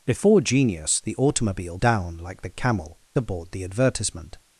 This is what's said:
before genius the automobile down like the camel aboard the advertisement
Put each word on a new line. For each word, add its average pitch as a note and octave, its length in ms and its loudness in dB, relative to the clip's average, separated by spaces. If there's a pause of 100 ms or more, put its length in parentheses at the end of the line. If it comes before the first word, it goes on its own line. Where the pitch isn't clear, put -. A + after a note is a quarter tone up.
before G3+ 360 4
genius A2 580 0
the - 160 -8
automobile G2 640 0
down F#2 400 0
like F2 240 -12
the F#2 80 -10
camel G2+ 500 -4 (160)
aboard F#2+ 340 -4
the F#2+ 140 -8
advertisement G2 720 -2 (200)